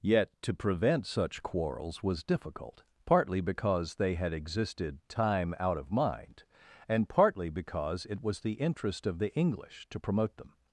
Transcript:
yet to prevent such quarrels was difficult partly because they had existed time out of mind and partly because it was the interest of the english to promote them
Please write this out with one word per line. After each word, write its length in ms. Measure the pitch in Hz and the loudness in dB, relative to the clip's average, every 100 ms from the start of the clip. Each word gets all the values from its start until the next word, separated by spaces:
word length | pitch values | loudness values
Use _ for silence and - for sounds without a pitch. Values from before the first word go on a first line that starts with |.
yet 300 | 98 110 98 _ | 6 4 4 _
to 120 | - | -4
prevent 520 | 95 104 90 113 160 | 0 0 2 4 2
such 380 | 98 - 85 - | 0 -2 -2 -2
quarrels 580 | - 90 80 62 82 - | -4 -2 -2 -4 -8 -4
was 220 | 98 85 | -2 -2
difficult 640 | - 180 80 - 58 - _ _ | 0 -2 -2 -12 -14 -16 _ _
partly 360 | - 175 - 95 | 4 4 4 0
because 540 | 90 92 107 90 82 | 0 0 0 0 -2
they 200 | - 95 | 0 0
had 180 | 85 90 | 2 -2
existed 680 | 80 78 95 107 - 80 69 _ | -2 -4 -2 -2 -2 -6 -6 _
time 460 | - 110 98 87 85 | -2 2 2 0 0
out 180 | 92 80 | 0 0
of 140 | 62 | -2
mind 520 | 110 143 57 - - - - - - - | 0 0 -4 -12 -20 -20 -20 -20 -20 0
and 220 | 113 110 | 0 4
partly 400 | - 208 98 85 | 6 6 4 -2
because 560 | 82 85 82 76 90 | -2 -4 -4 -2 -4
it 180 | - 101 | -4 -4
was 160 | 107 101 | -4 -2
the 140 | 113 | -4
interest 520 | 107 156 - 107 - | 0 -2 0 -2 -2
of 140 | 104 85 | -4 -2
the 160 | 104 | -2
english 520 | - 170 104 - - - | 2 0 0 -8 -18 -12
to 100 | - | -6
promote 380 | - 101 110 - | 0 2 2 -2
them 160 | - _ _ | -20 _ _